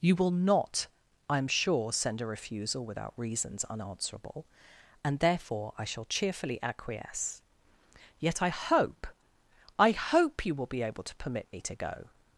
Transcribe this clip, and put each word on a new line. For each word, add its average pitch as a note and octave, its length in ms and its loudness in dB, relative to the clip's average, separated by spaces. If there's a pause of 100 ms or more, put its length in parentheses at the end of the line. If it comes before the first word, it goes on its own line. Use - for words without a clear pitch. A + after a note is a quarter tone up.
You F3 140 8
will F3+ 160 4
not, F3+ 560 2 (420)
I D3 80 4
am C3+ 100 0
sure, B2+ 440 2
send A2+ 280 0
a A#2+ 60 -2
refusal A2 600 -6
without G#2 300 -8
reasons A2+ 540 -4
unanswerable, G#2 760 -8 (580)
and C#3+ 140 2
therefore B2 580 2
I G#2+ 80 -4
shall A2+ 200 -8
cheerfully D3+ 560 -2
acquiesce. - 800 -6 (760)
Yet E3 220 0
I F3+ 80 2
hope - 600 2 (720)
I A3 140 8
hope - 520 2
you E3 100 0
will C3 120 -2
be B2 160 -2
able G#2+ 220 -4
to - 120 -10
permit B2 360 -4
me F#2+ 80 -10
to - 140 -8
go! E2+ 320 -6 (300)